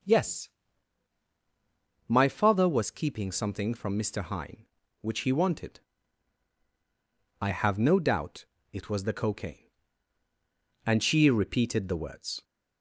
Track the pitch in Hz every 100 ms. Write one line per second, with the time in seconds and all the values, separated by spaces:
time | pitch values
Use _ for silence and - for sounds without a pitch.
0 | 190 208 - - - _ _ _ _ _
1 | _ _ _ _ _ _ _ _ _ _
2 | - 120 135 - 214 190 185 135 104 -
3 | 151 - 95 - 104 98 104 117 104 101
4 | 104 - 85 95 76 - _ _ _ _
5 | 107 107 127 135 185 160 - - _ _
6 | _ _ _ _ _ _ _ _ _ _
7 | _ _ _ _ 101 92 104 98 123 190
8 | 143 95 73 - - _ _ 101 - 104
9 | 98 - 110 104 92 - _ _ _ _
10 | _ _ _ _ _ _ _ _ - 110
11 | - 156 151 113 95 127 117 110 95 87
12 | 71 71 - - _ _ _ _